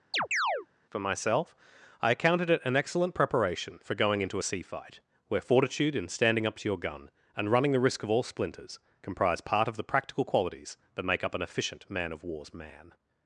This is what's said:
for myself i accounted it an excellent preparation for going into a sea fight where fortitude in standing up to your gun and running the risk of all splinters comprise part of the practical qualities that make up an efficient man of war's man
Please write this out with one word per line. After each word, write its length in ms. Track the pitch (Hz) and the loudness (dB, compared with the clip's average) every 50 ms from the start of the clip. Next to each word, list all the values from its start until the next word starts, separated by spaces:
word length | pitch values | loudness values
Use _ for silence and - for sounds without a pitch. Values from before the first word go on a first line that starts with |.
| _ _ - - - - - - 1077 932 784 508 381 _ _ _ _ _ | _ _ -4 -4 -4 -2 -2 0 0 0 0 -2 -4 _ _ _ _ _
for 100 | - 107 | -6 -2
myself 560 | 98 98 98 - - 110 110 139 175 - _ _ _ - - - - - - _ | -2 0 -2 0 2 2 2 2 0 -2 _ _ _ -20 -20 -20 -20 -20 -8 _
i 120 | - 113 | 0 0
accounted 360 | 123 - - 165 175 175 180 165 | 2 4 4 2 2 2 2 2
it 160 | 165 - - | 0 2 2
an 120 | 131 123 | 0 0
excellent 380 | 139 147 - - 175 175 180 170 | 0 0 0 0 0 0 0 2
preparation 640 | - 143 - - 127 104 90 85 - - - 92 - | 0 0 2 4 2 2 2 0 -4 -8 -10 -12 -18
for 120 | _ - 110 | _ -6 0
going 260 | 101 110 104 104 101 | 2 2 2 4 2
into 160 | 98 92 - | 0 -2 -2
a 60 | 98 | -4
sea 200 | 90 - - 92 | -4 -2 -4 -6
fight 380 | 80 - - 80 - - - - _ _ _ _ _ _ | -8 -8 -10 -10 -10 -12 -20 -20 _ _ _ _ _ _
where 120 | 110 92 | -2 -2
fortitude 560 | - - 127 127 135 127 - - 147 151 147 | 2 6 6 6 6 4 0 0 -2 0 0
in 120 | 117 87 87 | -2 -6 -6
standing 380 | - - 120 113 113 113 110 | 0 2 4 4 4 4 0
up 100 | 110 - | -2 -4
to 120 | - - 107 | -2 -2 -2
your 100 | 98 87 | -2 -2
gun 320 | 87 85 76 71 71 - _ _ _ _ _ | -4 -6 -8 -8 -16 -18 _ _ _ _ _
and 160 | - 104 107 | -4 0 2
running 220 | 117 123 139 147 | 4 4 4 4
the 80 | 135 127 | 2 2
risk 220 | 123 131 - - | 2 2 0 -2
of 80 | - 104 | -2 0
all 120 | 107 123 | 0 0
splinters 560 | 123 - - - 104 85 - - - - - - _ _ _ _ | 0 -2 -4 -4 -4 -4 -4 -12 -16 -16 -18 -18 _ _ _ _
comprise 380 | - 104 95 - 101 90 82 - | -12 -12 -2 0 2 2 2 0
part 280 | _ - 110 104 113 123 | _ 0 2 2 2 0
of 80 | 110 | -2
the 80 | 107 101 | -6 -4
practical 400 | - - 135 - - - - 123 | 0 0 0 0 0 -4 -4 -2
qualities 520 | - - 117 95 85 73 67 - - - _ _ _ _ | 2 2 2 2 0 -4 -8 -14 -16 -16 _ _ _ _
that 100 | - 92 | -6 0
make 200 | 92 92 87 - | 0 0 0 0
up 100 | 95 - | -4 -2
an 80 | 92 | -2
efficient 460 | 87 - - - - - - - - _ | -4 -2 -4 -4 -4 -4 -8 -12 -12 _
man 220 | 101 92 85 82 | -6 -4 -4 -4
of 100 | 80 78 | -6 -10
war's 320 | - 90 80 76 71 - - | -8 -10 -8 -8 -10 -14 -14
man 400 | 85 80 78 71 73 78 85 - _ _ _ _ _ _ | -14 -14 -14 -16 -20 -20 -20 -20 _ _ _ _ _ _